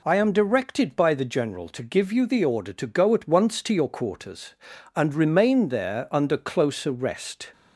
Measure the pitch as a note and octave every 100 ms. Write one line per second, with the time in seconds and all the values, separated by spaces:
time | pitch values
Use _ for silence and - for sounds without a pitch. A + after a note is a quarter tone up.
0 | D#3 F#3+ G#3+ G3 G#3 B3+ B3+ - G3 -
1 | E3 C#3+ B2+ C3 A2+ F2+ E2+ - A#2+ F#3+
2 | F#3+ A#3 B3 B3+ D3+ A2+ F#2+ F#2+ B2+ F3
3 | G3+ A3+ - E3 A3 - - G3 C3+ -
4 | A2+ E2+ G2 E2+ - _ - - - -
5 | D3+ D3 D#3 E3 A#3+ C4 F3 A#2+ F#2 G#2+
6 | C3+ D3 C#3+ C#3+ - - D3 - D3+ B2
7 | B2 - - - - _ _